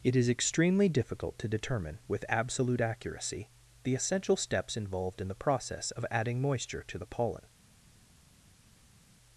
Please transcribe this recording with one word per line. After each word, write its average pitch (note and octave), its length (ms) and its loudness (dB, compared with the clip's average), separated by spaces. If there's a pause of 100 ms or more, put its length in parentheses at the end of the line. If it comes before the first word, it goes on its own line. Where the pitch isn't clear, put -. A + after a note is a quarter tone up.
It B2+ 120 4
is B2 140 6
extremely F3+ 600 4
difficult A#2 480 0
to - 100 -4
determine G#2+ 600 -2
with G#2 200 0
absolute B2 500 0
accuracy A2+ 680 -4 (340)
the B2+ 120 0
essential F#3+ 420 2
steps - 400 -2
involved F#2 440 -4
in F#2+ 60 -2
the F#2+ 80 -4
process - 560 -2
of A#2+ 180 -6
adding A#2+ 320 0
moisture C3+ 440 -2
to - 140 -10
the - 80 -8
pollen. - 400 -2 (1900)